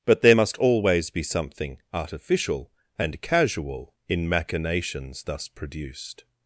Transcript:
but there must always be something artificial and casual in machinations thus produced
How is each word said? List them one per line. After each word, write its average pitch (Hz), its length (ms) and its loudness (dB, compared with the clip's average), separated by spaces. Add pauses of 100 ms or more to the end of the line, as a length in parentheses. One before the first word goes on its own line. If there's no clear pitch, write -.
but 113 160 4
there 117 140 10
must 110 260 4
always 101 520 4
be 87 120 -4
something 71 560 -6 (140)
artificial 80 760 -4 (280)
and 80 220 -4
casual 71 720 -2 (140)
in 87 200 0
machinations 82 960 -4
thus 73 240 -8
produced - 800 -12 (180)